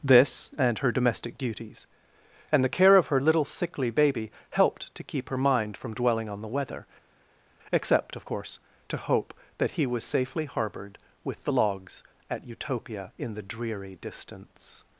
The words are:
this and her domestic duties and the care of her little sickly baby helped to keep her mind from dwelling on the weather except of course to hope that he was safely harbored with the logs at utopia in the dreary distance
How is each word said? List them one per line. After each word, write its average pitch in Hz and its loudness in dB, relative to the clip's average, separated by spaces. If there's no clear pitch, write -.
this 135 6
and 123 2
her 127 0
domestic 120 -2
duties 113 -8
and 135 4
the 131 2
care 190 8
of 190 6
her 135 2
little 156 4
sickly - -2
baby 127 2
helped - 0
to - -10
keep - -6
her 131 -2
mind 123 0
from 113 -8
dwelling 113 0
on 104 -6
the 110 -8
weather 117 -6
except - 0
of - -12
course - -8
to 139 -4
hope - 0
that 131 0
he 151 0
was 120 -2
safely 139 -2
harbored 104 -6
with 123 -6
the 147 0
logs 101 0
at 127 -6
utopia 113 -6
in 117 -6
the 104 -8
dreary 101 -8
distance - -14